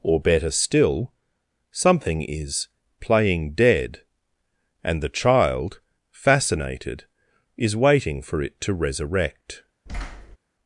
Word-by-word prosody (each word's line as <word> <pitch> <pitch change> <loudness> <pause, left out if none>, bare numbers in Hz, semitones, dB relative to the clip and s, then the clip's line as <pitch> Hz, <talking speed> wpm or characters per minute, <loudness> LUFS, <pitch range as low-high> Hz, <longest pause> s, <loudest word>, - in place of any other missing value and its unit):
Or 80 - +2
better 80 +2 +2
still, 80 - +1 0.6
something 135 - +1
is 75 -1 -5 0.3
"playing 90 -9 +1
dead," - - +2 0.8
and 80 -2 -3
the - - -5
child, 125 - +1 0.3
fascinated, 80 - 0 0.5
is 110 -2 -2
waiting 120 - +2
for - - -5
it - - -8
to 100 - -2
resurrect. 75 -4 -4
80 Hz, 95 wpm, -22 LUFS, 75-115 Hz, 0.8 s, Or